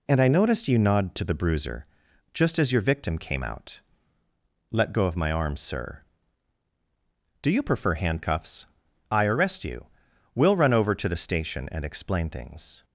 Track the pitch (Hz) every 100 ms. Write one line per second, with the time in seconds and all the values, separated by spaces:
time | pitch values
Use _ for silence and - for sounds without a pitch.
0 | - 135 131 175 220 226 - 117 101 101
1 | 95 - 85 78 87 78 69 58 - _
2 | _ _ _ - 165 165 139 123 101 139
3 | - 82 - 69 58 53 - - _ _
4 | _ _ _ _ _ _ _ 110 110 104
5 | 95 85 78 80 78 71 - 67 58 -
6 | _ _ _ _ _ _ _ _ _ _
7 | _ _ _ _ 139 220 285 127 101 78
8 | 85 80 - 78 - - - _ _ _
9 | _ 107 104 117 190 - 71 60 - _
10 | _ _ _ - 170 196 143 117 107 98
11 | 95 85 - 85 78 - 65 80 73 -
12 | - 92 82 73 - - - - _